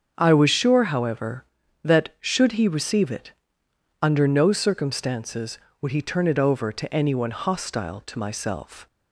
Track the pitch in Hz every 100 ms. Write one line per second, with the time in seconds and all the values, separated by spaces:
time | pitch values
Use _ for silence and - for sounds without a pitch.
0 | _ - 165 156 147 - 247 254 214 139
1 | 120 113 113 123 _ _ _ _ 151 160
2 | 156 _ - - 254 214 214 156 - 214
3 | 160 117 - _ _ _ _ _ _ _
4 | 156 147 143 143 170 202 208 190 143 -
5 | 131 123 107 117 113 - _ _ 143 147
6 | - 180 175 143 139 131 110 - - 156
7 | 147 131 117 117 - 185 - 117 87 95
8 | - 117 104 - 110 85 - - - _
9 | _